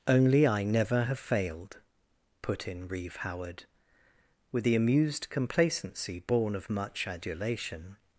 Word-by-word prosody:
"Only 130 +3 +7
I 105 -5 +1
never 115 +3 +2
have 130 +2 -2
failed," 95 -7 -3 0.6
put - - -4
in 90 0 -9
Reeve 90 -2 -7
Howard, 90 -1 -7 0.9
with 120 -1 -1
the 120 -1 +4
amused 145 +7 +3
complacency 125 - 0
born 110 +1 +1
of 95 - -12
much 100 -2 -3
adulation. 95 0 -6
105 Hz, 125 wpm, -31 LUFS, 90-125 Hz, 0.9 s, Only